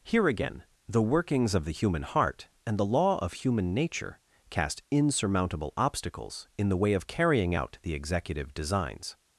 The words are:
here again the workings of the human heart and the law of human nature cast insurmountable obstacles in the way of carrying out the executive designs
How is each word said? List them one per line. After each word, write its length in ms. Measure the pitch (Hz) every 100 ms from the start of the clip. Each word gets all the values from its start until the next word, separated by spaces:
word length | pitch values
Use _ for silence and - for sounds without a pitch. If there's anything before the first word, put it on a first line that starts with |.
here 240 | - 226 180
again 360 | 107 - - - _ -
the 140 | 113
workings 540 | 110 156 - 135 117
of 80 | 92
the 80 | 78
human 320 | 80 107 80
heart 460 | 69 151 92 - - _ -
and 100 | 104
the 80 |
law 320 | 101 123 190 190
of 120 | 90
human 420 | - 131 117 90
nature 460 | 101 165 - - - _ _ _
cast 340 | - 73 - _
insurmountable 800 | 143 147 - 101 95 90 80 73 -
obstacles 720 | 131 - 90 - 55 - - -
in 100 | 101
the 80 |
way 160 | 92 104
of 160 | 98 -
carrying 480 | - 170 135 87
out 240 | 87 64 -
the 100 | 90
executive 580 | 73 73 87 - 73 69
designs 600 | 71 76 98 73 50 - - _